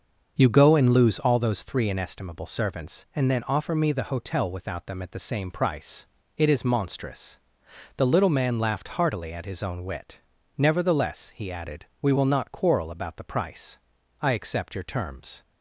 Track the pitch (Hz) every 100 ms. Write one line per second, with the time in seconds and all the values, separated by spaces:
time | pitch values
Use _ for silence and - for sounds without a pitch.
0 | _ _ _ - 127 139 143 156 127 123
1 | 117 - 127 120 117 104 - 135 107 95
2 | 92 - 92 85 85 - 104 87 76 -
3 | - - 131 127 - 139 - 156 156 135
4 | 107 127 - 151 95 90 - 87 - 95
5 | 92 95 - 110 92 - 101 76 - -
6 | - _ _ - 151 143 123 120 92 -
7 | - - - - _ _ _ - - -
8 | 127 165 196 139 127 117 110 107 - -
9 | 170 95 82 85 98 92 98 87 90 85
10 | - - _ _ _ - 147 160 175 151
11 | 107 - - - 98 87 76 76 - _
12 | 143 135 135 139 - - 180 120 80 82
13 | 85 - - 127 82 - - - _ _
14 | _ _ 143 113 - 113 87 101 - 127
15 | 82 65 - - _ _